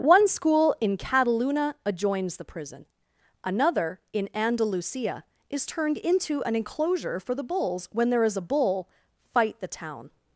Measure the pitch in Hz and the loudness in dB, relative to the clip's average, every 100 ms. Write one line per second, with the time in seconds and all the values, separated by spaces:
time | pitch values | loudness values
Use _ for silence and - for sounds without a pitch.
0 | 285 370 415 - 320 311 320 - 208 196 | 8 8 6 2 2 4 4 2 0 -2
1 | - 262 240 233 262 285 294 - 208 175 | 0 2 2 2 0 0 -2 -2 -6 -2
2 | 202 196 185 - 160 170 147 135 - _ | -2 0 -4 -6 -10 -12 -12 -14 -20 _
3 | _ _ _ _ 190 196 302 240 165 185 | _ _ _ _ -4 2 2 2 -2 -6
4 | _ 214 196 214 220 233 220 185 175 262 | _ -4 -4 -2 -2 0 0 0 -4 -4
5 | 220 131 - _ _ 285 - - 302 302 | -4 -6 -12 _ _ -6 -4 -2 -2 -2
6 | 320 370 - 285 - 226 214 - 320 359 | 0 0 0 -2 -2 -2 -4 -4 -2 0
7 | 175 175 - 247 254 359 208 180 - 208 | -2 -6 -4 -6 -4 -2 -2 -4 -6 0
8 | 240 240 226 190 175 294 226 190 190 _ | 2 2 2 0 -2 2 2 0 -6 _
9 | _ _ _ 247 226 - 180 - 160 131 | _ _ _ 0 0 -2 -10 -10 -10 -12
10 | 135 _ _ | -14 _ _